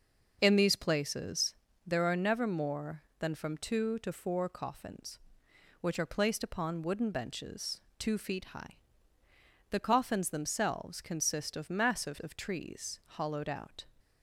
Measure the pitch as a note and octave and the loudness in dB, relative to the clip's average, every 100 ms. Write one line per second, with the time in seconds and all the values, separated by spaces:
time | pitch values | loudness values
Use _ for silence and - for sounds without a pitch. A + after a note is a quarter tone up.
0 | _ _ _ _ G3+ G3+ G3+ - - D3+ | _ _ _ _ 8 10 8 6 2 2
1 | C#3+ - F#2+ D3+ - - _ _ F3 E3+ | 2 -4 -4 -2 -2 -2 _ _ -2 2
2 | E3+ F3+ G3 A3+ A#3 E3+ D3 C#3+ D3 D#3 | 4 4 2 2 2 0 0 -2 -6 -10
3 | _ _ - D#3 D#3 D#3 - A3+ A3 A3+ | _ _ -2 -2 -4 -4 -2 0 2 -2
4 | - - F#3 F3+ F3+ - C3 C#3 - - | -4 -4 -2 0 0 -4 -8 -8 -12 -12
5 | - - - - _ - - _ F3 E3 | -14 -16 -20 -20 _ -20 -20 _ -2 -2
6 | E3 - G#3 G#3+ A3 - D#3+ E3+ D#3+ G3+ | -2 2 2 2 -4 -4 -2 -2 -2 0
7 | A#3 D3+ A#2 - - - - - - _ | 0 -2 -6 -8 -10 -8 -8 -8 -12 _
8 | - G#3+ - F#3+ - - - - _ _ | -2 -2 -2 -6 -6 -14 -14 -18 _ _
9 | _ _ _ - - _ _ G#3 - B3 | _ _ _ -20 -20 _ _ -4 4 4
10 | B3 G#3 F3 D3+ D3+ - G3+ - - - | 4 0 0 -2 -2 0 0 0 -6 -12
11 | - E3 - D#3 - D#3 D#3 F#3 A#3 F3+ | -6 0 0 0 -4 -8 -4 0 2 0
12 | - C#3+ D#3+ - - F3 - - - - | -4 -6 -10 -8 -6 -6 -6 -10 -10 -10
13 | _ - D3+ D3+ D3+ C#3 - - - _ | _ -6 -4 -2 -4 -6 -8 -16 -18 _
14 | _ _ | _ _